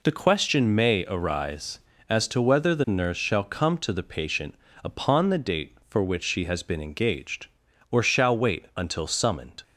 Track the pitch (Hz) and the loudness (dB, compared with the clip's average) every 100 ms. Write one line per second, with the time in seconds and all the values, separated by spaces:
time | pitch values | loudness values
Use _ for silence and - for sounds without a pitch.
0 | - 147 180 202 - 147 113 107 117 101 | 0 2 2 2 2 2 4 4 4 2
1 | - 92 85 76 71 73 - - _ _ | 0 -2 -2 -2 -4 -6 -12 -14 _ _
2 | _ 113 - 127 123 143 170 160 131 95 | _ 0 2 2 4 4 2 0 0 2
3 | 87 85 - 104 98 - 156 170 - 90 | 0 -2 0 0 -2 0 0 0 -2 -4
4 | 87 - 78 - 76 - _ - - - | -6 -6 -4 -4 -6 -12 _ -10 -10 -4
5 | - 143 190 185 120 82 - - _ 110 | 2 2 2 0 -2 -4 -4 -16 _ -2
6 | 95 87 - - 85 87 - 82 76 76 | 0 -2 -2 -4 -2 -4 -4 -6 -6 -2
7 | 113 73 - - - _ _ _ _ 120 | -2 -2 -8 -12 -12 _ _ _ _ 0
8 | 113 - 127 117 120 90 - - 87 - | 2 4 2 4 0 -2 -6 -6 -4 -4
9 | 78 - 120 78 62 - - | -4 0 0 -2 -8 -18 -20